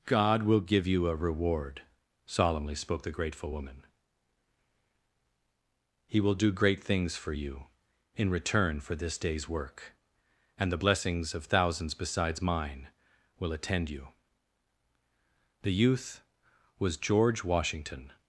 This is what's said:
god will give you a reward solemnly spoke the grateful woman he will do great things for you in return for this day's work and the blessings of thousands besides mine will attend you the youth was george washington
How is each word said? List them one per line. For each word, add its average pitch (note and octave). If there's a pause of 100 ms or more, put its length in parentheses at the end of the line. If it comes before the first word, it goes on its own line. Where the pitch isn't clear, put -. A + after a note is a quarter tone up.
god G#2+
will G#2+
give F#2
you F2+
a E2
reward D#2 (420)
solemnly D2+
spoke D#2+
the F2
grateful D#2
woman C#2 (2250)
he A2
will G2+
do G#2
great G2
things F2+
for -
you C#2+ (480)
in G2+
return F2
for E2
this D#2+
day's D#2+
work D#2+ (600)
and F#2+
the E2+
blessings F2
of E2+
thousands E2+
besides E2
mine D2+ (500)
will E2+
attend E2+
you C#2 (1500)
the G2
youth B2 (560)
was F2+
george A2
washington E2 (180)